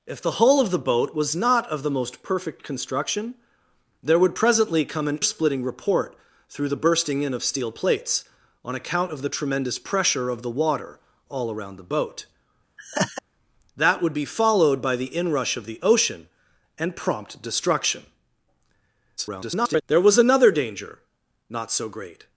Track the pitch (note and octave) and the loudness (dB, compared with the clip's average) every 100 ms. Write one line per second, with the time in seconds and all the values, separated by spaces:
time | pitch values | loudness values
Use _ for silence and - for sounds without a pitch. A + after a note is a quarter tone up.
0 | - C3+ E3+ - A#3 C#4+ A3 E3+ B2 A#2+ | -12 -4 -4 4 6 6 4 0 2 2
1 | C#3 D#3 D3 D#3+ A#3+ B3 - D3+ D3 C#3 | 0 -2 -2 0 2 0 0 -4 -2 -2
2 | A#2+ - - F#3+ E3+ - - C3 - C3+ | -4 -8 -4 -4 -4 -10 -10 -8 -4 -4
3 | - G#3 A3+ B3+ _ _ _ _ _ _ | -2 -4 -6 -12 _ _ _ _ _ _
4 | C3+ E3 F#3 F#3 A3+ A3+ G#3+ D#3+ C#3+ D#3+ | 2 4 4 4 2 4 2 2 0 -2
5 | D3 D3 - - D#3 C3+ B2 A#2 - F3 | -2 -2 -2 0 0 2 -4 -4 0 0
6 | - - _ _ _ - C#3+ C#3 D#3+ E3 | 0 -10 _ _ _ -4 -2 2 2 2
7 | - C#3 C#3+ B2 - C#3 A#2 - F#3 C#3+ | 0 -2 -2 -4 -4 -4 -6 -2 0 0
8 | - - - _ _ _ A#2+ B2+ - F3 | 0 -6 -6 _ _ _ -8 -8 -4 -2
9 | F3+ C#3+ C#3 - C#3+ C#3 B2+ - - G3 | -2 -4 -6 -4 -2 -2 -2 -6 -4 -2
10 | F3 C#3 B2 A#2 A#2+ A#2+ D#3 C3+ E2+ D2+ | 0 0 -4 -4 -4 0 0 0 -6 -16
11 | _ _ _ C3+ A#2 G#2+ G2 F#2 F2+ D3+ | _ _ _ -6 -4 -6 -8 -12 -4 -2
12 | B2+ - - _ _ _ _ - - - | -2 -6 -18 _ _ _ _ -20 -8 -4
13 | - - _ _ _ _ _ - D#3+ F#3+ | -2 -4 _ _ _ _ _ 0 2 2
14 | E3+ D3 C#3 - A3 G#3+ D#3 C3 C3 B2 | -2 -2 -6 0 2 6 4 2 0 -2
15 | C3 E3 F3 C#3+ A#2 B2 G#2+ A2 F#3+ A3+ | -2 -2 -2 0 -2 -4 -6 -2 2 4
16 | - F2+ D#2+ _ _ _ _ - E3+ E3+ | 2 -4 -16 _ _ _ _ -6 -6 -4
17 | - A2+ G#2 - A#2 - F3 D#3 - - | -4 -4 -8 -14 -6 -4 0 0 0 -6
18 | - _ _ _ _ _ _ _ _ _ | -10 _ _ _ _ _ _ _ _ _
19 | _ - - F#2+ A2+ F3+ A#3 D#3 - D#3 | _ -12 -8 -6 -6 -2 0 -2 2 4
20 | G3 G3+ A#3+ C4+ A#3+ D3+ A#2 G#2 F2+ - | 6 6 6 6 6 4 -4 -8 -14 -16
21 | _ _ _ _ _ A#2 A2+ - A2 G#2+ | _ _ _ _ _ -8 -6 -6 -6 -10
22 | F#2 E2 - | -14 -16 -20